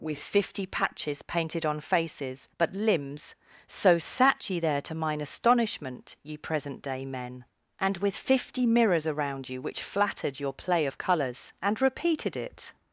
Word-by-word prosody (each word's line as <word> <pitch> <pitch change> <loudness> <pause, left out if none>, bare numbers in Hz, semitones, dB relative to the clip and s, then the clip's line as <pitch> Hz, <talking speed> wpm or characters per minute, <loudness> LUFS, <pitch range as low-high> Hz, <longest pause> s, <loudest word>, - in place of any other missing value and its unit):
With 155 -2 -4
fifty 200 +5 0
patches 150 -5 -2
painted 165 -1 -2
on 150 -1 0
faces 145 -4 -1
but 170 +1 +2
limbs 165 -9 0 0.3
so 175 -4 +5
sat 260 +10 +4
ye 180 -2 -1
there 155 -4 +1
to 160 - -6
mine 155 -1 -2
astonishment, 210 - +1
ye 150 +1 -9
present 150 -3 -4
day 135 -1 -5
men! 125 -2 -8 0.3
And 195 -1 +1
with 200 0 0
fifty 255 -1 +1
mirrors 225 -9 +4
around 140 -4 -2
you, 130 0 -6
which - - -4
flattered 200 -9 -1
your 140 -1 -3
play 170 +1 +1
of 135 - -4
colours, 140 -9 0
and 205 +5 0
repeated 305 +5 +1
it! - - -6
160 Hz, 160 wpm, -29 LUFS, 140-200 Hz, 0.3 s, so